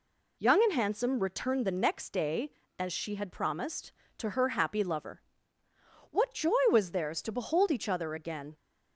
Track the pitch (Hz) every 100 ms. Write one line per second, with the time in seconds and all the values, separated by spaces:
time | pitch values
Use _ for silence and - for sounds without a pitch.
0 | _ _ _ _ 214 330 453 302 208 208
1 | 247 262 190 - 247 269 202 180 196 -
2 | - 185 151 165 294 _ _ - 185 -
3 | - 202 196 - 170 156 277 - - _
4 | _ - 214 254 254 233 165 214 190 156
5 | 107 - _ _ _ _ _ _ _ -
6 | - 320 554 - 311 480 523 247 180 175
7 | 151 165 - 214 226 339 403 262 - 180
8 | 160 156 160 156 143 156 _ _ _